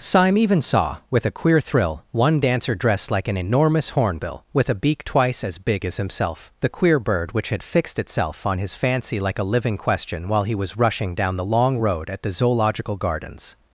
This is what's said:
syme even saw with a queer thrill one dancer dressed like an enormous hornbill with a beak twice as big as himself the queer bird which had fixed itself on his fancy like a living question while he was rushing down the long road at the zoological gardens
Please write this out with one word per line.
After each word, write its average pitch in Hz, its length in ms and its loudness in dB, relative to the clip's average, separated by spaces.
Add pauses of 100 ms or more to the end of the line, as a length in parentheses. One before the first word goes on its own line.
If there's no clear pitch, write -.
syme 190 320 4
even 202 280 4
saw 80 340 0 (140)
with 120 160 2
a 101 100 -4
queer 165 240 4
thrill 85 480 0
one 143 300 2
dancer 127 340 0
dressed 101 380 0
like 98 160 0
an 101 100 -2
enormous 139 520 2
hornbill 90 600 -2
with 135 160 2
a 123 80 0
beak 143 280 -2
twice 127 400 0
as 98 160 -6
big 104 260 -2
as - 120 -2
himself 95 540 -4 (100)
the - 140 -2
queer 165 220 4
bird 95 360 -2
which 110 160 -2
had 101 120 -4
fixed - 380 -2
itself 90 480 -4
on 95 100 0
his 95 160 -4
fancy 127 460 -2
like 95 180 -2
a 95 120 -2
living 110 280 0
question 90 500 -4
while 107 140 2
he 104 140 -2
was 98 200 -4
rushing 110 380 0
down 95 220 0
the 92 100 -2
long 120 320 2
road 98 320 -2
at 98 140 -10
the 107 80 -2
zoological 110 640 0
gardens - 600 -6 (200)